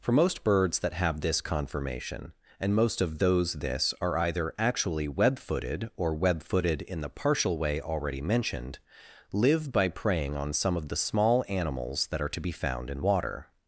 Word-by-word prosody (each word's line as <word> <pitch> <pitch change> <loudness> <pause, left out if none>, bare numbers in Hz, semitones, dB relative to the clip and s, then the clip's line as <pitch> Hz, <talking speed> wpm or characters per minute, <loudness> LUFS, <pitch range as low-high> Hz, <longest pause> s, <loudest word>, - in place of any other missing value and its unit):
For - - -1
most 165 +9 +4
birds 95 -5 +4
that - - -2
have 85 -4 0
this - - +2
conformation, 70 -3 -5 0.3
and 100 +1 +1
most 110 0 +3
of 80 -4 -1
those 90 -2 +3
this 70 -4 0
are 90 -1 0
either 85 -1 0
actually 95 -9 +1
web 70 - +3
footed 115 0 -4
or 80 -3 -1
web 85 0 +2
footed 85 -2 0
in 90 -4 -7
the 75 - -5
partial 145 - +1
way 75 -1 0
already 75 -4 -4
mentioned, 75 - -2 0.5
live 140 +8 +3
by 95 -5 +3
preying 80 -6 -1
on 70 +1 -4
some 90 +4 +2
of 80 -4 -5
the - - -4
small 115 +4 +3
animals 80 -10 -2
that 80 - -4
are 75 -1 -1
to - - -5
be 90 - -3
found 65 -5 -4
in 70 0 -6
water. 95 -2 0
85 Hz, 185 wpm, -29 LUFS, 75-100 Hz, 0.5 s, most